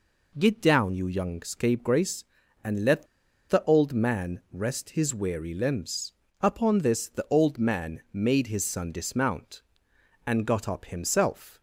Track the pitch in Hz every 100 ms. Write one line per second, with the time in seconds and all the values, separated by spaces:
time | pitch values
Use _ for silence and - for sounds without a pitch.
0 | _ _ _ 143 208 214 156 147 98 92
1 | 92 92 90 85 - - 120 120 - 135
2 | 190 - - _ _ _ 110 101 110 160
3 | - _ _ _ _ 185 - 156 147 123
4 | 120 107 90 90 _ 90 110 - - 160
5 | 156 107 95 82 82 85 127 127 80 -
6 | - _ _ _ 202 - 220 208 139 113
7 | - - - 151 156 139 113 98 82 80
8 | _ 98 110 135 117 104 - 95 85 82
9 | - 127 131 85 - - _ _ _ _
10 | _ _ - 113 107 110 - 92 - 90
11 | 87 190 170 - - -